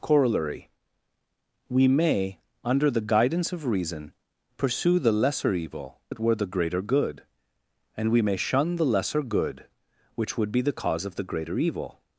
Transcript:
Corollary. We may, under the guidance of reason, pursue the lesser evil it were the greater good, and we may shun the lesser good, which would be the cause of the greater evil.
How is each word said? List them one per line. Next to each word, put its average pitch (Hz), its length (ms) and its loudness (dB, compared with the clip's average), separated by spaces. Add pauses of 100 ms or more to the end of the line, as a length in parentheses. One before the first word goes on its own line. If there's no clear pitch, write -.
Corollary. 107 680 2 (1000)
We 131 180 4
may, 131 540 2 (220)
under 135 280 2
the 113 100 2
guidance 120 520 2
of 160 120 -8
reason, 85 480 -2 (440)
pursue 175 400 0
the 127 140 4
lesser 117 420 0
evil 76 540 -6
it - 100 -8
were 113 160 2
the 104 120 -2
greater 90 360 -2
good, 104 400 -2 (720)
and 110 140 0
we 117 100 4
may 101 160 0
shun 156 380 0
the 165 100 0
lesser 120 380 0
good, 90 440 -2 (480)
which - 220 -4
would 107 160 -2
be 123 80 2
the 135 120 -2
cause 85 320 -2
of 98 100 -6
the 101 80 -6
greater 87 360 -4
evil. 101 420 -4 (180)